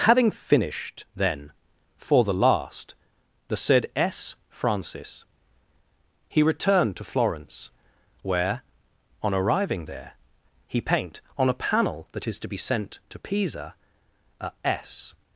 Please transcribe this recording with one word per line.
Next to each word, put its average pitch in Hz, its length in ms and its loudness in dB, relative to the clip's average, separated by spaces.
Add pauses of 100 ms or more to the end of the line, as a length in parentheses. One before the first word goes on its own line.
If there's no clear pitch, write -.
Having 233 260 6
finished, - 720 0 (100)
then, 78 360 -2 (480)
for 131 240 4
the 101 100 2
last, 92 640 0 (540)
the 110 60 0
said 127 300 2 (100)
S. - 380 -4 (160)
Francis, - 760 -4 (1000)
he - 140 2
returned 156 540 2
to - 80 -12
Florence, 95 680 -2 (540)
where, 95 400 0 (580)
on 101 140 0
arriving 107 500 0
there, 67 280 -12 (540)
he 120 140 -2
paint, - 400 -2 (160)
on 131 120 4
a 127 40 0
panel 123 600 -2
that - 140 -6
is 107 120 -4
to - 80 -8
be 95 100 -4
sent 107 420 -2 (120)
to - 80 -12
Pisa, 143 560 -4 (640)
a 87 120 -6 (140)
S. - 480 -4 (220)